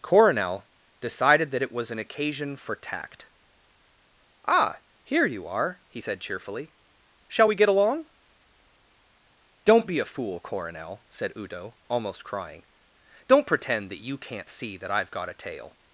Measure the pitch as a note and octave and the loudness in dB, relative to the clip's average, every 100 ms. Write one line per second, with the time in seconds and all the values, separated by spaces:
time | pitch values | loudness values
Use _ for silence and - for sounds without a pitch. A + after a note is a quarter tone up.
0 | - F#3 A3 A#2+ F#2 G2 - _ _ _ | 6 6 8 4 -2 -4 -8 _ _ _
1 | A#2 - C3 D3+ D3+ C3 C3 A#2+ A2+ A2+ | -10 0 6 6 4 -2 -4 -4 -6 -8
2 | G#2+ - D3+ C#3+ C#3+ C#3 - G2+ - F2+ | -8 -6 -6 -4 -8 -8 -8 -8 -8 -10
3 | - - - _ _ _ _ _ _ _ | -10 -18 -20 _ _ _ _ _ _ _
4 | _ _ _ _ - F4 - - _ _ | _ _ _ _ 0 2 2 -2 _ _
5 | - D4+ B3 G#2+ E2 G2 D#3+ F3+ _ A#2+ | -4 0 0 -2 -4 -2 -2 -4 _ -10
6 | G#2+ G2 - F#2+ - A2 D#3 _ _ _ | -6 -6 -6 -8 -8 -10 -10 _ _ _
7 | _ _ _ - A3 G3+ G#3 G3 G3+ D4+ | _ _ _ 4 4 6 6 6 4 0
8 | D#4 _ _ _ _ _ _ _ _ _ | -8 _ _ _ _ _ _ _ _ _
9 | _ _ _ _ _ _ - A3+ A3 D#3+ | _ _ _ _ _ _ 6 6 6 -4
10 | A2 - A2+ F2 - G2+ E2+ E2 E2 F#2+ | -4 -6 -6 -6 -6 -6 -6 -8 -12 -14
11 | _ - G2+ - F#2+ F2+ G2+ _ _ A#2+ | _ -8 -8 -6 -10 -10 -12 _ _ -4
12 | G#2 - - G2+ E2+ D2+ _ _ _ _ | -4 -10 -8 -8 -8 -14 _ _ _ _
13 | _ - - C4+ C#4 D#3 - A2+ G2 F#2 | _ -20 4 4 6 -2 0 -4 -4 -10
14 | A#2+ C#3 - A2 - - A#2 F#2+ F#2+ G2+ | -10 -10 -10 -12 -12 -12 -10 -10 -4 -4
15 | F2+ F#2 F2+ F2 F#2 D#2+ A1+ _ _ | -4 -8 -10 -10 -12 -12 -16 _ _